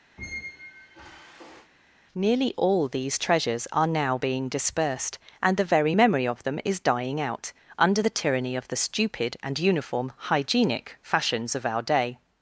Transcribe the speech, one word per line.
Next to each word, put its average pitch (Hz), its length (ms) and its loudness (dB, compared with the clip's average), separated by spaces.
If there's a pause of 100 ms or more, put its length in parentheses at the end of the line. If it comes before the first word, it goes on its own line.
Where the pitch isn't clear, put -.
(2250)
Nearly 233 420 2
all 180 300 2
these 135 320 -4
treasures 127 520 0
are 156 140 2
now 147 320 0
being 131 320 -2
dispersed, 139 720 -4 (240)
and 190 140 2
the 190 100 0
very 156 260 4
memory 175 360 4
of 120 160 -4
them 139 200 -4
is 98 160 -4
dying 127 400 0
out, 131 320 -6 (280)
under 196 240 4
the 208 100 2
tyranny 127 460 0
of 127 100 -6
the 127 100 -6
stupid - 640 -2
and 135 160 -4
uniform 139 600 0
"hygienic" 151 840 0
fashions 120 540 -2
of 127 100 -6
our 117 180 -2
day. 127 360 0 (220)